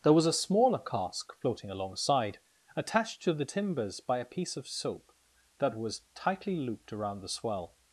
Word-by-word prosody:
There 150 - +10
was 165 +1 +8
a 165 - +5
smaller 215 +10 +6
cask 420 +2 -4
floating 115 -6 -1
alongside, 95 +4 +1 0.4
attached 225 +1 +1
to 180 - +4
the 150 -2 -1
timbers 175 - -2
by 125 -1 0
a 120 - -4
piece 175 +6 -4
of 145 - -8
soap - - -4 0.5
that 110 - +2
was 110 -2 -4
tightly 190 +1 0
looped 120 - -5
around 105 -2 -4
the 95 - -12
swell. - - -4
145 Hz, 175 wpm, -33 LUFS, -, 0.5 s, There